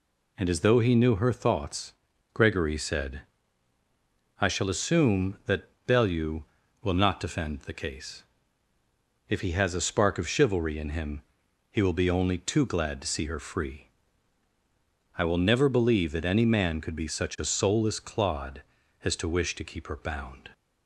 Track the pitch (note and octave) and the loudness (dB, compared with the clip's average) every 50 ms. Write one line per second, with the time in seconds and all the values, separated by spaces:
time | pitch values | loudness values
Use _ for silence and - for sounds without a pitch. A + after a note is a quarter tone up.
0 | _ _ _ _ _ _ _ - G2 F2 F2+ E2 - G#2 A#2 B2 A2 B2 B2 A#2 | _ _ _ _ _ _ _ -2 0 0 0 4 4 6 6 6 6 4 4 6
1 | A#2+ B2+ A2+ E2+ A#2 B2+ - - - A#2+ G#2 D#2 C#2+ - - - - - _ _ | 6 4 4 2 0 -2 -2 0 0 0 0 0 -4 -8 -10 -12 -14 -14 _ _
2 | _ _ _ _ _ _ _ - A#2 A2 F#2 F#2 E2 D2+ D2+ D2 - - E2+ D2+ | _ _ _ _ _ _ _ 4 4 4 6 2 0 0 -2 -4 -4 -4 -4 -4
3 | C#2+ C#2+ C2+ C#2+ - _ _ _ _ _ _ _ _ _ _ _ _ _ _ _ | -4 -4 -8 -12 -16 _ _ _ _ _ _ _ _ _ _ _ _ _ _ _
4 | _ _ _ _ _ _ _ _ G#2 F#2 - - G#2 F#2+ F2+ - - - E3+ E3+ | _ _ _ _ _ _ _ _ -2 -2 0 0 -2 -2 -2 -4 -2 0 2 4
5 | D3+ A#2 G2+ F#2+ F#2 F#2+ G2 - _ - G2 F2+ - _ _ _ _ - B2 B2 | 4 4 2 2 0 -2 -6 -8 _ -4 -4 -4 -4 _ _ _ _ 2 2 4
6 | A#2 G2 E2+ D#2+ D#2+ D#2 D#2+ D#2+ - _ _ _ _ _ _ _ - G2+ F2 F2+ | 4 2 0 -2 -2 -4 -4 -6 -10 _ _ _ _ _ _ _ -2 0 2 4
7 | G2+ G2 E2+ - - E2 - G2 D#2+ D2+ D2+ C#2+ - - D#2+ - - D#2 C2+ C2+ | 4 2 2 -2 -8 -6 -6 -6 -4 -4 -6 -8 -10 -14 -12 -8 -10 -10 -10 -10
8 | - - - - _ _ _ _ _ _ _ _ _ _ _ _ _ _ _ _ | -16 -16 -16 -18 _ _ _ _ _ _ _ _ _ _ _ _ _ _ _ _
9 | _ _ _ _ _ _ A2 F#2+ - F#2 E2 G2 G2+ F2+ E2 F2+ - - - - | _ _ _ _ _ _ -4 -2 -2 -2 2 2 2 2 0 -2 -4 0 2 4
10 | G#2 G2 - - E2+ - - - D3+ A2+ G2 F2 D#2+ D#2 D2+ D#2 D#2 D2+ D2 E2 | 4 4 2 0 -6 -2 2 2 2 4 4 0 0 -2 -4 -4 -6 -4 -6 -6
11 | D#2 D2+ D2 D2 - _ _ _ _ _ _ _ _ _ _ A2+ G2 F#2 F2 F2+ | -6 -6 -8 -10 -12 _ _ _ _ _ _ _ _ _ _ 2 2 2 2 2
12 | F2+ F2+ F2 F2+ F#2 F#2 F2+ F2 _ - - D#3 C3+ - - E2+ D#2 D2+ C#2+ C#2 | 2 2 4 2 2 0 0 -2 _ -2 0 0 0 2 0 -2 -2 -2 -4 -6
13 | - - - - E2 - D2 D2 - - - G2 D#2 C2+ C#2 D2 - _ _ _ | -6 -6 -4 -4 -4 -4 -6 -8 -10 -6 -4 -4 -4 -4 -8 -14 -20 _ _ _
14 | _ _ _ _ _ _ _ _ _ _ _ _ _ _ _ _ _ _ _ _ | _ _ _ _ _ _ _ _ _ _ _ _ _ _ _ _ _ _ _ _
15 | _ _ _ - F2 E2 E2+ F2 F2+ G2 A#2+ A#2+ C#3+ C#3 A#2+ B2+ A#2 A#2+ A#2 G2+ | _ _ _ -2 0 0 2 2 2 2 4 4 2 2 2 2 2 4 2 2
16 | E2+ D2+ D2 E2 D#2+ F2 F#2+ A2+ A#2 A#2 A2+ G#2+ F#2+ E2+ D#2+ D#2+ D#2 - D#2+ D#2 | 2 0 -2 -2 -2 2 2 4 4 4 2 2 2 0 -2 -4 -6 -6 -6 -6
17 | D#2+ D#2 - - F2 - - - D#2 - - - A2 F#2+ G#2 A2+ G#2+ A2 G#2 - | -6 -6 -4 -4 -4 -4 -4 -6 -6 -4 -2 0 2 2 2 2 0 -2 -4 -6
18 | - - - - G#2 F#2 D#2+ C#2+ C#2+ C2+ C#2 - - _ _ _ _ _ _ _ | -12 -8 -2 0 0 0 0 -4 -8 -10 -12 -16 -20 _ _ _ _ _ _ _
19 | - F#2 - - - E2 E2 F2+ E2 - - - D#2+ - - - - - D#2 C#2+ | -4 -4 -4 -2 -4 -2 0 0 -2 -2 -6 -8 -12 -10 -10 -12 -10 -10 -12 -8
20 | _ D#2+ D#2 D2 C#2 C2 C2+ C2 - - - _ _ _ _ _ _ | _ -8 -6 -6 -10 -12 -16 -18 -20 -20 -20 _ _ _ _ _ _